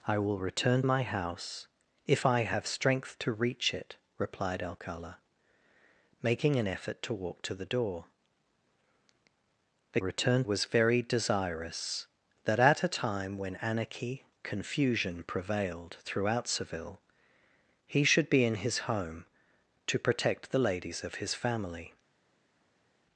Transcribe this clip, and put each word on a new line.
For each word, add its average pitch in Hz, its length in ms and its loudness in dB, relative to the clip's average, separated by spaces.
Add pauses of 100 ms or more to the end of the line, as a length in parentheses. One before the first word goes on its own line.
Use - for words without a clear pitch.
"I 107 120 2
will 104 220 0
return 123 440 2
my 131 180 4
house, 92 640 -4 (400)
if - 180 2
I 123 180 4
have 101 240 -2
strength - 540 0
to 127 120 -2
reach 120 420 -2
it," - 220 -10 (220)
replied 92 440 -2
Alcala, 87 560 -8 (1040)
making 123 340 2
an 110 120 2
effort - 360 -6
to 120 100 -4
walk 90 280 -6
to - 120 -6
the 92 120 -8
door. 101 400 -2 (1900)
The - 80 2
return 123 420 2
was 101 240 0
very 120 380 4
desirous 95 1040 -2 (360)
that 110 160 2
at 143 220 8
a 175 60 0
time 101 480 -4
when 95 200 -6
anarchy 113 680 -4 (200)
confusion 101 800 -2
prevailed 92 800 -4
throughout 107 440 -2
Seville, 87 540 -6 (880)
he 143 160 2
should 156 260 4
be 131 140 6
in 113 120 2
his 110 240 -2
home 85 460 -4 (640)
to 127 100 0
protect - 540 0
the 135 80 2
ladies 90 420 0
of 90 140 -8
his - 180 -4
family. 95 600 -4 (1200)